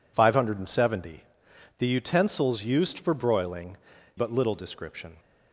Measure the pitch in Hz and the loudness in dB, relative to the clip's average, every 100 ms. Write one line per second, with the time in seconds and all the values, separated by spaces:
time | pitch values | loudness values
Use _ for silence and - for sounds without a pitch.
0 | _ - 113 131 117 101 95 - 120 107 | _ 4 6 6 0 -4 -4 0 0 0
1 | 85 76 _ _ _ - - _ 123 127 | -8 -16 _ _ _ -20 -20 _ -2 -2
2 | - 175 202 - 131 113 107 139 180 - | 2 2 2 0 0 0 0 0 0 -2
3 | - 147 123 104 90 87 87 92 _ - | -4 0 2 2 0 -6 -12 -16 _ -20
4 | _ - 113 117 117 98 90 - 78 - | _ -4 0 2 0 -2 -8 -10 -12 -12
5 | 82 82 _ _ _ | -16 -20 _ _ _